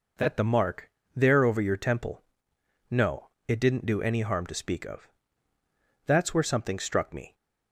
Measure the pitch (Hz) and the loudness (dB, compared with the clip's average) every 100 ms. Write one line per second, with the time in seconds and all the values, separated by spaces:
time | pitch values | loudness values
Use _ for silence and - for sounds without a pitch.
0 | _ - 156 - 110 117 90 - - _ | _ -4 -2 0 0 2 0 -4 -18 _
1 | _ 127 131 139 123 110 101 98 - 120 | _ 2 4 6 4 2 0 0 0 -2
2 | - - _ _ _ _ _ _ _ 123 | -4 -12 _ _ _ _ _ _ _ 0
3 | 104 67 - _ - 113 127 127 110 104 | 2 -2 -12 _ -4 2 2 0 -2 0
4 | 113 117 107 92 87 78 - 85 - 52 | 0 -2 -2 -4 -4 -10 -6 -6 -6 -14
5 | _ _ _ _ _ _ _ _ _ _ | _ _ _ _ _ _ _ _ _ _
6 | - 151 - 165 151 120 - 95 - 95 | 0 2 2 -2 0 -2 -4 -6 -2 -2
7 | - 69 - _ _ _ _ | -2 -10 -14 _ _ _ _